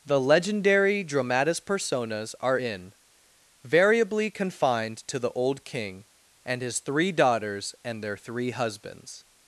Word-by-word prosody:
The 140 -2 +2
legendary 195 +7 +4
dramatis 140 +1 +1
personas 115 - -3
are 130 +1 +1
in 105 -7 -4 0.7
variably 215 - +4
confined 125 - -1
to 140 - -3
the - - -3
old 135 +2 -2
King 100 -7 -8 0.4
and 125 0 -4
his 120 -4 -2
three 160 +7 0
daughters 105 - +1
and 115 -3 -8
their 105 -1 -5
three 120 +5 -6
husbands. 115 -4 -8
125 Hz, 125 wpm, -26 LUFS, 110-180 Hz, 0.7 s, legendary